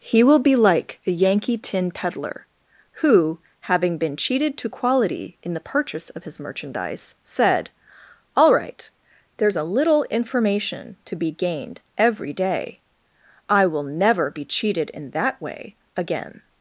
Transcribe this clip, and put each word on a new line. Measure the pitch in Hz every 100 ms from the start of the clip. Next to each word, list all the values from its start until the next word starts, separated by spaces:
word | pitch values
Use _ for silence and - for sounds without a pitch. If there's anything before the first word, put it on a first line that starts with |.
He | - 226
will | 240 302
be | 269
like | 262 214 170 - -
the | -
Yankee | 170 190 202 226 233
tin | - 190 180
peddler, | - 180 - 127 - _ _ _ _ _ -
who, | 311 208 156 165 _ _
having | - 180 175 165
been | 156 147
cheated | - 262 302 285
to | 233
quality | - 247 262 214 90 95 _
in | 175
the | 165
purchase | - 285 285 160 -
of | -
his | 165 -
merchandise, | 135 - 143 117 87 - - -
said: | - - 214 120 - _ _ - - - _ -
"All | 311
right, | 180 92 - - _ _ _ _ -
there's | 214 196
a |
little | 160 214 320 302
information | - 226 233 254 214 202 - - - 185
to | -
be | 170 165
gained | 151 180 156 - - _ -
every | 233 214 143
day; | 147 185 151 64 - _ _ _ _ _ _ -
I | 202
will | 190 156
never | 143 156 202 196 147
be | 151
cheated | 143 - 214 175 151
in | - 139
that | 156 240 -
way | 156 - - _ _ -
again." | 170 156 - - _ _